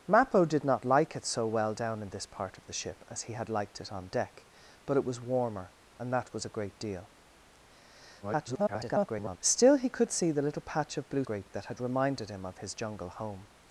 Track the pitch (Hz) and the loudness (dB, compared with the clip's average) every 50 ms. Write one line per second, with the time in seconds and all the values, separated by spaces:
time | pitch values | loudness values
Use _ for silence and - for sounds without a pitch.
0 | _ - 190 226 262 - - 202 175 151 156 143 - 139 127 107 - 123 131 147 | _ 8 8 8 8 8 6 6 6 6 4 2 4 4 2 2 4 6 6 6
1 | 160 - - 139 - - - 123 113 110 110 113 107 110 107 107 117 113 113 107 | 6 4 -2 -6 -4 -2 0 0 0 2 2 2 2 2 0 0 -2 -2 -2 -4
2 | 107 95 101 98 - - - - 101 92 - - - - 87 - - 87 82 - | -6 -8 -8 -10 -10 -10 -6 -6 -6 -6 -6 -14 -14 -10 -10 -8 -6 -8 -10 -10
3 | - - 120 - - - 110 117 110 110 110 104 104 - - - 98 - 107 95 | -14 -12 -10 -10 -8 -8 -6 -6 -4 -2 -2 -2 -2 -4 -8 -14 -12 -10 -10 -10
4 | 92 92 - 127 104 - - - - - - - - - - - - - 139 135 | -10 -4 -2 -2 -2 -2 -6 -20 -20 -20 -20 -20 -20 -20 -20 -14 -4 0 2 2
5 | - 127 127 120 117 120 127 127 123 117 107 98 92 - - - - - - - | 2 0 -4 -6 -4 0 0 0 0 0 -4 -6 -10 -12 -16 -20 -20 -20 -12 -10
6 | 120 123 127 123 117 - - 110 - 107 - 110 104 95 - - - 107 98 87 | -4 -2 -2 -2 -2 -4 -8 -8 -8 -6 -4 -6 -6 -6 -8 -8 -8 -6 -6 -8
7 | 95 - - - - - - - - - - - - - - - - - - - | -10 -16 -20 -20 -20 -20 -20 -20 -20 -20 -20 -20 -20 -20 -20 -20 -20 -20 -20 -20
8 | - - - - - 101 113 151 - - 131 - 202 208 - 110 120 117 - 202 | -20 -20 -20 -10 -6 -2 -2 -2 -2 -2 -2 0 0 0 0 -4 -4 0 0 0
9 | 202 - - 214 202 196 - - - - - - 233 254 294 269 247 247 - - | 0 0 -2 -4 -4 -6 -8 -2 0 0 4 8 8 8 8 8 4 -2 0 0
10 | 233 - - - 190 165 147 147 139 147 - 160 - - - 160 147 - - 156 | 0 0 2 0 0 2 2 2 0 0 -2 -4 -10 -4 -2 -2 -2 -2 -4 -8
11 | 135 - - 139 135 127 110 101 95 - - 104 - - 113 - 123 123 127 131 | -6 -4 -2 -2 -2 -2 -4 -6 -6 -8 -10 -10 -8 -8 -8 -6 -4 -2 0 2
12 | 135 139 139 123 113 98 107 95 95 92 92 - - 98 - - 117 107 107 92 | 2 2 0 -2 -6 -8 -8 -8 -8 -10 -10 -10 -12 -10 -8 -6 -6 -6 -6 -6
13 | 87 90 - - 110 107 101 92 104 - - - - - | -8 -10 -8 -8 -8 -8 -8 -10 -14 -18 -20 -20 -20 -20